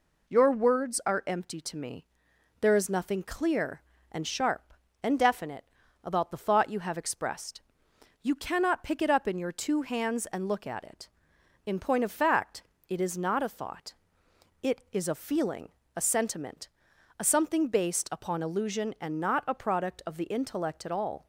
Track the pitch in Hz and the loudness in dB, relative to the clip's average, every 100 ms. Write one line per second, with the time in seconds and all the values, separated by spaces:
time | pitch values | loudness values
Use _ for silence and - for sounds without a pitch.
0 | _ _ _ 214 269 240 240 254 262 233 | _ _ _ 6 6 6 4 4 0 -2
1 | - 196 - 180 180 165 - 156 127 127 | 0 -2 -2 -4 -4 -10 -8 -8 -8 -10
2 | _ _ _ _ _ _ 214 208 196 190 | _ _ _ _ _ _ 6 6 4 -2
3 | - 196 - - 330 277 147 - _ _ | 0 -4 -4 -2 0 2 0 -6 _ _
4 | _ 160 156 - 190 - _ - _ _ | _ -6 -4 0 0 0 _ -20 _ _
5 | 214 277 247 247 156 139 _ _ _ _ | 0 4 4 4 -8 -10 _ _ _ _
6 | 165 175 170 165 - 208 - 208 180 165 | -2 0 0 -4 4 4 4 -2 -4 -6
7 | - - 139 - - - _ _ _ _ | -6 -4 -4 -4 -12 -16 _ _ _ _
8 | - _ 240 277 - 359 370 339 - 311 | -20 _ -2 -2 -2 0 2 0 -2 -2
9 | 302 277 220 180 175 - - 302 269 240 | 2 2 2 -4 -4 -4 -2 0 0 -2
10 | 226 233 - 185 190 202 - 117 - - | 0 -2 -4 -4 -2 -4 -4 -10 -12 -20
11 | - _ _ _ _ _ - 196 - 254 | -20 _ _ _ _ _ -4 -4 0 2
12 | 220 - 320 214 - - _ _ _ 180 | 0 2 4 4 0 -18 _ _ _ -2
13 | 185 180 180 233 254 - - - - _ | -2 -2 -2 0 -4 -6 -12 -10 -18 _
14 | _ _ _ _ _ _ 262 240 _ 202 | _ _ _ _ _ _ -2 -2 _ -4
15 | 170 151 - 294 233 104 - _ _ - | -2 -6 -2 0 0 -4 -12 _ _ -2
16 | - 226 226 170 135 - - _ _ _ | 0 2 0 -4 -8 -12 -20 _ _ _
17 | _ - 208 302 320 330 285 208 175 175 | _ -2 2 4 4 2 2 2 2 -2
18 | - - - 170 160 185 214 202 214 - | -4 -8 -4 -2 0 -2 -2 -2 -4 -6
19 | 165 156 180 269 - 254 226 185 175 - | -6 -2 0 0 -2 -4 0 0 -2 -6
20 | - 160 170 208 170 185 160 156 160 175 | -10 -8 -4 -4 -4 -4 -4 -6 -6 -4
21 | 208 73 | -4 -6